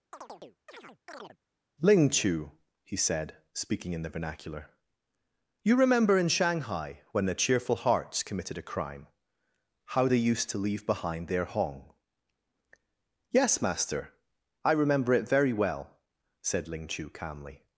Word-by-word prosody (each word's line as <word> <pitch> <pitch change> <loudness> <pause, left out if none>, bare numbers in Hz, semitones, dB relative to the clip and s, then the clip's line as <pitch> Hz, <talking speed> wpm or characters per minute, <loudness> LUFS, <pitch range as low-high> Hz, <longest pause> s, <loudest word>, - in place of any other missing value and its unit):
"Ling 175 -7 +7
Chu," 80 -7 +1 0.3
he - - -9
said, 80 -1 0 0.2
speaking 90 - -5
in 80 -1 -6
the 80 - -6
vernacular, 75 -2 -9 0.9
"you 230 +4 +5
remember 240 -6 +5
in 175 -3 +2
Shanghai 135 - -1
when 100 - 0
the 90 - -1
'Cheerful 125 +5 +2
Hearts' - - 0
committed - - -7
a - - -7
crime, 70 0 -8 0.8
how 130 0 +1
they 125 -1 +4
used 115 0 +1
to 105 - -3
leave 105 +1 -3
behind 85 -6 -3
their 90 -1 -1
hong?" 70 -6 -5 1.4
"Yes, - - +5
master, - - -2 0.5
I 155 - +4
remember 140 -4 +3
it - - +2
very 135 -1 +4
well," 100 - -3 0.4
said 80 - -1
Ling 80 -1 -9
Chu - - -7
calmly. 75 -3 -12
100 Hz, 130 wpm, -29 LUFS, -, 1.4 s, Ling